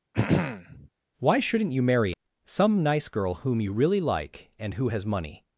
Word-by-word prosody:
Why - - +4
shouldn't 225 -5 +1
you 130 0 0
marry? 120 -7 +3 0.3
Some 205 -1 +3
nice 150 0 +2
girl 95 -5 -3
whom 120 -1 -2
you 100 - -3
really 155 - +2
like 145 - -4
and 105 -2 -7
who 130 -2 -1
has 110 -3 -4
money." 95 -8 -5
125 Hz, 160 wpm, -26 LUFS, 105-155 Hz, 0.3 s, Why